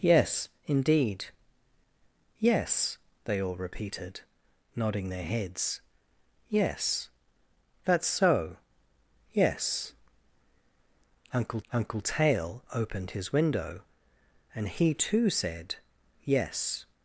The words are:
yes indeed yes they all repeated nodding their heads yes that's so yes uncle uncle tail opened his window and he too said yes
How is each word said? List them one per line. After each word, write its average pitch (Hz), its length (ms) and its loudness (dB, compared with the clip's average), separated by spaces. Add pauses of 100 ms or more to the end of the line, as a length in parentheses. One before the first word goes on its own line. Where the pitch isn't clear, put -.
yes - 480 4 (160)
indeed 135 600 2 (1120)
yes 208 580 0 (280)
they 101 140 0
all 92 160 -2
repeated 92 680 -8 (540)
nodding 104 340 -2
their 92 160 -6
heads 95 540 -4 (720)
yes - 580 -2 (760)
that's 175 220 2
so 98 500 2 (760)
yes - 600 0 (1400)
uncle 117 400 -2
uncle 110 320 -2
tail 110 640 0 (100)
opened 104 380 -4
his 95 200 -6
window 101 520 0 (720)
and 107 120 -4
he 156 280 0
too 226 340 2
said 82 460 -4 (480)
yes - 640 -2 (180)